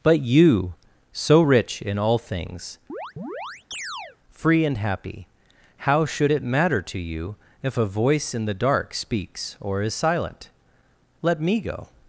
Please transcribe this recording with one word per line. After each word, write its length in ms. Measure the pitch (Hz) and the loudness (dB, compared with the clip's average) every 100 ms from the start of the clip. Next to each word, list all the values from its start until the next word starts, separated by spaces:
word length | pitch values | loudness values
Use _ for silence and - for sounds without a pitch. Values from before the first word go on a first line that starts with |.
But 180 | 156 165 | 4 2
you, 520 | 123 135 170 104 87 - _ _ _ | 4 6 8 6 0 -8 _ _ _
so 300 | - - 156 | -10 6 6
rich 420 | 156 123 98 - | 8 4 4 -6
in 160 | 104 101 | -4 -2
all 200 | 107 117 | 0 0
things, 600 | - 92 - 85 - - _ 392 - - 240 494 880 - _ - 1077 960 640 _ _ | -2 -8 -6 -10 -14 -18 _ -14 -12 -12 -12 -12 -14 -16 _ -14 -12 -12 -14 _ _
free 340 | - 160 165 156 | -2 2 2 2
and 120 | 120 | -2
happy 500 | 104 92 - - 92 _ _ _ _ _ - | -4 -4 -8 -14 -18 _ _ _ _ _ 0
how 200 | 147 156 | 2 0
should 260 | - 147 | 0 2
it 140 | 147 | 2
matter 380 | 127 131 175 120 | 0 0 2 0
to 180 | - 98 | -4 -8
you 380 | 85 80 87 104 _ _ | -6 -6 -8 -10 _ _
if 140 | 135 120 | -4 -2
a 80 | |
voice 480 | 107 101 123 151 - | -2 2 2 2 -2
in 100 | 117 | -4
the 100 | 107 | -4
dark 400 | 95 123 120 - | 0 0 0 -2
speaks 640 | - - 113 - - - - | -10 -4 -4 -4 -12 -14 -10
or 200 | 101 98 | -4 -2
is 120 | 107 | -2
silent? 560 | - 160 170 92 - - _ _ _ _ _ _ _ | -2 -2 0 -4 -10 -20 _ _ _ _ _ _ _
Let 180 | 160 160 | -2 0
me 220 | 165 220 | 0 0
go." 280 | 113 85 82 _ | -2 -8 -12 _